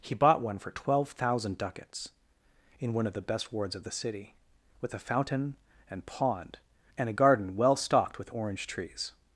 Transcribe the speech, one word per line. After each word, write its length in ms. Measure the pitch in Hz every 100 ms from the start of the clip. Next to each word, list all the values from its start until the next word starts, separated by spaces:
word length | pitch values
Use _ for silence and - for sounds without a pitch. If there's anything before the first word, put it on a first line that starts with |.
He 140 | -
bought 260 | 110 143 156
one 160 | 117 98
for 140 | 95
twelve 400 | - - 143 143
thousand 480 | - 123 123 107 95
ducats, 500 | 98 - - - - _ _ _ _ _ _ -
in 140 | 123
one 120 | 113
of 80 | 110
the 80 | 101
best 320 | 90 110 -
wards 220 | 110 98
of 80 | 98
the 80 | 107
city, 440 | - 120 101 104 _ _ _ _ -
with 140 | 123
a 40 | 101
fountain 580 | - 120 139 131 143 135 _ - _
and 160 | 95 -
pond, 500 | - 135 95 80 - _ _ _ -
and 100 | 117
a 120 | 107
garden 360 | 139 123 95
well 200 | 95 123
stocked 420 | 139 - 131 95 -
with 160 | -
orange 320 | 117 107 98
trees. 480 | - - 85 - - _ _